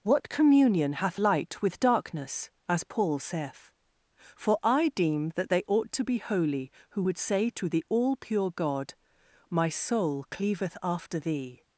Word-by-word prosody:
What 275 Hz, +8 st, +3 dB
communion 270 Hz, -, +6 dB
hath 185 Hz, +4 st, -2 dB
light 205 Hz, -1 st, +1 dB
with 195 Hz, -4 st, -1 dB
darkness, 175 Hz, -, 0 dB, 0.2 s
as 175 Hz, -1 st, +1 dB
Paul 165 Hz, -10 st, -1 dB
saith? 150 Hz, -2 st, -7 dB, 0.6 s
For 215 Hz, -1 st, +2 dB
I 280 Hz, +8 st, +4 dB
deem 155 Hz, -3 st, 0 dB
that 185 Hz, +3 st, -3 dB
they 180 Hz, 0 st, +3 dB
ought 215 Hz, +2 st, +1 dB
to 260 Hz, -, 0 dB
be 250 Hz, -3 st, 0 dB
holy 150 Hz, -, -1 dB, 0.2 s
who 200 Hz, -, -3 dB
would 185 Hz, -1 st, 0 dB
say 205 Hz, +2 st, +1 dB
to 195 Hz, -, -5 dB
the 165 Hz, 0 st, 0 dB
All 245 Hz, +4 st, +2 dB
Pure 210 Hz, -7 st, -2 dB
God, 145 Hz, -6 st, -3 dB, 0.6 s
My 165 Hz, -1 st, +1 dB
soul 155 Hz, -, -1 dB
cleaveth 200 Hz, -3 st, -3 dB
after 175 Hz, -1 st, -3 dB
Thee. 145 Hz, -6 st, -5 dB
185 Hz, 160 wpm, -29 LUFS, 155-215 Hz, 0.6 s, communion